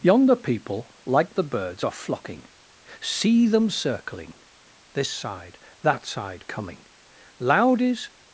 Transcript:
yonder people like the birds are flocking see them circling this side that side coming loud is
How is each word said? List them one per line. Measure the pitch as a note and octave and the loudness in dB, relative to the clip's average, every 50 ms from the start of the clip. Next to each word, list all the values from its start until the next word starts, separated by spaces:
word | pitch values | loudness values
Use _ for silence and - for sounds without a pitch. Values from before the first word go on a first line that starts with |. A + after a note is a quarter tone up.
| - | 6
yonder | F3 G3+ B3+ C4+ C4 B3 | 6 6 6 6 6 4
people | B3 - - A#2+ G#2+ - - G2 G#2+ B2+ - - - _ | 2 2 -4 -4 -4 -4 -6 -8 -8 -8 -12 -20 -14 _
like | - B2+ C#3+ E3+ - - | 0 2 2 2 2 -2
the | - F3 | -4 -4
birds | C#3+ B2+ G#2+ F#2+ F2+ F2+ - - | -2 -4 -4 -4 -6 -6 -4 -4
are | A#2+ | -6
flocking | - - - - C3 - - - A2+ B2+ - - _ _ _ _ _ _ _ - - - | -6 -6 -8 -8 -8 -8 -8 -14 -14 -14 -16 -20 _ _ _ _ _ _ _ -20 -20 -12
see | - - - - - G#3+ A#3 A#3 A#3+ | -10 -8 -6 0 2 4 4 6 6
them | A3 G#3+ A3 A3+ | 6 4 2 2
circling | G#3+ - - - D3 A2+ G2 - - A#2 F#2 E2 - - _ _ _ _ _ _ _ _ _ _ _ _ | 0 -2 -2 -2 -2 -4 -4 -6 -10 -12 -12 -14 -16 -18 _ _ _ _ _ _ _ _ _ _ _ _
this | C#3+ C#3 - | -4 -4 -4
side | - - - A#2 G2 F#2 F2 F2+ - _ - - - _ | -6 -8 -8 -10 -10 -10 -14 -18 -20 _ -20 -20 -20 _
that | - D#3 C3+ A#2+ - | 0 0 0 0 -6
side | - - - G#2 G2 F#2 F2 - | -10 -10 -8 -8 -8 -10 -12 -14
coming | - - - G#2 F2 D2 - - _ _ _ _ _ _ - - - _ | -10 -10 -8 -10 -10 -12 -18 -20 _ _ _ _ _ _ -20 -20 -20 _
loud | _ B2 B2+ D3 F3+ A#3 C4 B3+ A3+ | _ 0 2 4 4 6 4 4 4
is | B3 B3 B3 A3 - - _ _ _ _ | 2 0 0 -2 -8 -14 _ _ _ _